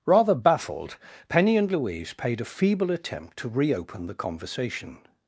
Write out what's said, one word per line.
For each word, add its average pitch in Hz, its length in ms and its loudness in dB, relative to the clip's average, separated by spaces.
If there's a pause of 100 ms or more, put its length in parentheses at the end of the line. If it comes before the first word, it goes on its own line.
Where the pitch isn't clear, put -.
Rather 202 280 6
baffled, 107 640 0 (300)
Penny 208 300 6
and 202 120 2
Louise 98 440 -2
paid 120 260 -2
a 113 60 -6
feeble 190 440 0
attempt - 480 -8
to 127 120 -8
reopen 110 580 -2
the 82 80 -10
conversation. 90 840 -8 (280)